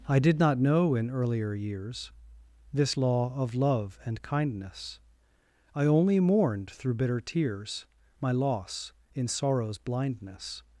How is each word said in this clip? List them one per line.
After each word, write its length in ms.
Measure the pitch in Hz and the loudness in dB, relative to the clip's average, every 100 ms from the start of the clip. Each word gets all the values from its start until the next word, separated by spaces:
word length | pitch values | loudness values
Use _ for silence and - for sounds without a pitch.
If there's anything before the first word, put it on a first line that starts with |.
| - | 2
I 120 | 139 | 4
did 200 | 143 156 | 4 4
not 180 | 160 127 | 4 4
know 380 | 135 160 175 | 4 4 4
in 140 | 120 117 | 2 0
earlier 440 | 131 120 117 107 | -2 -2 0 -2
years, 580 | 104 104 98 104 127 - - - - - _ - | -4 -4 -6 -8 -10 -14 -18 -20 -20 -20 _ -6
This 240 | 139 139 - | 0 0 2
law 360 | 127 123 123 | 2 2 0
of 180 | 135 127 | -2 -4
love 440 | 120 139 123 101 - | 0 2 0 -4 -10
and 160 | - 110 | -8 -8
kindness; 800 | - 143 151 104 95 - - - _ _ _ _ _ _ _ | -4 -2 -2 -4 -12 -14 -16 -16 _ _ _ _ _ _ _
I 100 | 143 | 0
only 340 | 147 151 190 196 | 4 6 6 4
mourned 500 | 180 208 160 101 95 | 4 4 2 -2 -8
through 260 | - 131 | -6 -4
bitter 260 | 117 127 123 | 0 0 -2
tears 640 | - 170 143 98 107 - - _ _ _ | -2 -2 -2 -4 -10 -12 -14 _ _ _
My 120 | 135 | -2
loss, 600 | 127 135 110 92 - - _ _ | 0 0 -2 -6 -12 -14 _ _
in 140 | 135 120 | -6 -4
sorrow's 500 | - 139 131 110 101 | -2 0 0 -2 -6
blindness. 880 | - 123 135 113 98 98 - - _ _ | -6 -4 -4 -6 -12 -14 -14 -14 _ _